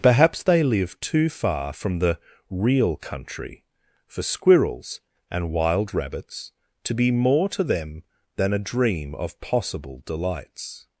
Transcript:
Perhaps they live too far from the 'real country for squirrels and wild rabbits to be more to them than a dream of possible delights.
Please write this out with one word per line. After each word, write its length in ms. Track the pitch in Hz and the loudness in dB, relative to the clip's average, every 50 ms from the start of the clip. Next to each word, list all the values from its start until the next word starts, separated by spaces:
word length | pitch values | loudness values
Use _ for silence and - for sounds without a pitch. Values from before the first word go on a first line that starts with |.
Perhaps 400 | - 131 120 127 151 170 - - - | 6 6 6 6 4 4 2 0 2
they 200 | - 175 170 151 | 2 4 4 4
live 360 | 135 117 98 92 87 - _ | 2 2 2 0 -2 -4 _
too 300 | - - - 156 156 160 | -8 -2 0 2 2 0
far 440 | - - - 98 80 71 69 71 73 | -2 -2 -2 -2 0 -2 -4 -6 -8
from 260 | - - 98 92 85 | -4 -4 -2 0 2
the 180 | 90 87 80 - _ - - _ _ _ | 2 2 0 0 _ -20 -20 _ _ _
'real 460 | 95 90 101 120 135 135 113 90 78 | -4 0 0 2 4 4 2 2 0
country 680 | - - - - 69 65 - - - 62 - - - _ _ _ _ _ _ _ _ _ | -4 -8 -10 -10 -10 -10 -12 -12 -10 -10 -12 -12 -16 _ _ _ _ _ _ _ _ _
for 160 | _ - - - | _ -8 -6 -4
squirrels 760 | - - - - 185 185 160 104 73 62 62 - - - - _ _ _ _ _ _ | -4 -6 2 6 6 6 6 6 0 -2 -8 -12 -16 -16 -16 _ _ _ _ _ _
and 240 | 90 90 87 82 80 | -4 -4 -4 -2 0
wild 400 | 82 80 82 85 95 87 80 - | 0 2 2 2 0 0 0 -2
rabbits 600 | 82 71 69 69 73 - _ - - - - _ _ _ _ _ _ _ | -4 -4 -2 -8 -10 -10 _ -16 -16 -16 -18 _ _ _ _ _ _ _
to 100 | - 117 | -6 -2
be 160 | 113 123 123 | 0 2 2
more 360 | 123 120 123 127 135 151 185 196 | 2 2 2 2 2 2 0 -2
to 140 | - - 185 | -2 -4 0
them 400 | 139 101 85 78 78 76 80 - _ _ _ _ _ _ | 0 0 -2 -2 -6 -10 -14 -16 _ _ _ _ _ _
than 160 | - 95 98 | -2 0 0
a 140 | 104 101 101 | 0 -2 -2
dream 480 | - - 123 127 117 92 78 73 71 71 | -4 -2 0 2 2 0 -2 -4 -6 -6
of 260 | - 85 82 - _ | -6 -6 -6 -8 _
possible 600 | - - - 123 - - - 80 71 69 65 64 - | -6 -2 -2 -2 -2 -2 -8 -8 -10 -10 -14 -14 -8
delights. 800 | - 82 80 87 92 87 76 - _ _ - - - - - - _ _ _ | -6 -4 -2 -2 -4 -4 -6 -10 _ _ -16 -16 -16 -16 -18 -20 _ _ _